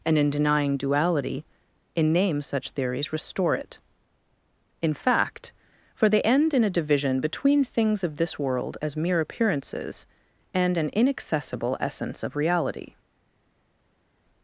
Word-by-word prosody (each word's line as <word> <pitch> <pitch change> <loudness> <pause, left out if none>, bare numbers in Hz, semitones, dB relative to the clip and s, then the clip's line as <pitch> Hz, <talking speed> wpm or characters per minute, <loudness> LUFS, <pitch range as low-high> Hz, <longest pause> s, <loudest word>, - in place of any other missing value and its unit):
And 160 -1 +3
in 145 -1 +4
denying 145 -1 +2
duality 145 +1 0 0.5
in 160 -1 +3
name 175 -4 +2
such 140 -2 -5
theories 130 +2 -3
restore 165 +3 0
it - - -10 1.0
in 160 -2 +1
fact, 250 - 0 0.4
for 215 - +3
they 210 0 +3
end 285 +6 +4
in 245 - +5
a 210 - +2
division 145 -7 +1
between 275 - +2
things 215 -5 0
of 160 -4 -2
this 165 +2 -2
world 130 -3 -2
as 150 -1 -4
mere 170 +2 +1
appearances 160 -3 -2 0.5
and 180 -1 +2
an 155 -2 +1
inaccessible 225 - 0
essence - - -4
of - - -5
reality. 165 +3 -1
155 Hz, 135 wpm, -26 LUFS, 145-190 Hz, 1.0 s, in